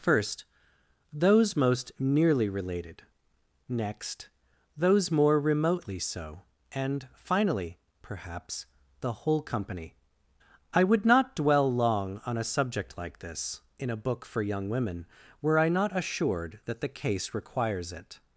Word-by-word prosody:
First, - - +2 0.7
those 205 +7 +5
most 125 -3 +2
nearly 140 -4 +4
related; 90 -4 -6 0.7
next, 105 -4 -5 0.5
those 185 +2 +4
more 150 -1 +5
remotely 150 - 0
so; 80 +2 -6 0.3
and 135 0 -4
finally, 165 - -1 0.2
perhaps, - - -9 0.4
the 120 - -2
whole 155 +7 0
company. 95 - -7 0.8
I 180 +2 +6
would 215 +2 +3
not 255 +3 +6
dwell 145 -3 +4
long 110 -5 0
on 120 -2 -3
a 115 - -2
subject 120 +2 -2
like - - -9
this, - - -6 0.2
in 130 -3 -5
a 115 - -3
book 120 +3 -4
for 115 - -4
young 100 -1 -3
women, 105 -8 -3 0.4
were 155 +1 +4
I 160 - +5
not 190 +2 +1
assured 85 - -2
that - - -6
the - - -1
case 95 -3 -4
requires 95 -6 -3
it. 85 -2 -15
125 Hz, 135 wpm, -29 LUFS, 100-155 Hz, 0.8 s, I